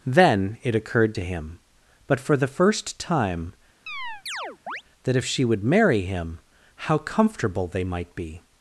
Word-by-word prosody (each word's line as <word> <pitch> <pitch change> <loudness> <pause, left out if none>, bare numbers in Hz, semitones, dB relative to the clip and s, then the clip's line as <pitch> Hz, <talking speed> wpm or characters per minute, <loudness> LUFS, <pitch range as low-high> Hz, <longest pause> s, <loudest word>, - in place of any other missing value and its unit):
Then, 125 - +5
it 120 -4 -1
occurred 110 0 +2
to - - -5
him, 85 -2 -8 0.5
but - - +2
for 145 +2 +3
the 140 +1 +1
first 200 +10 +1
time, 95 - -2 1.5
that 130 0 +1
if 125 - +1
she 130 +1 +1
would 115 -4 +1
marry 170 - +5
him, 85 -3 -7 0.4
how 155 -1 0
comfortable 155 - 0
they 90 +2 -4
might 85 -1 -7
be! 85 -1 -11
110 Hz, 145 wpm, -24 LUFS, 90-145 Hz, 1.5 s, Then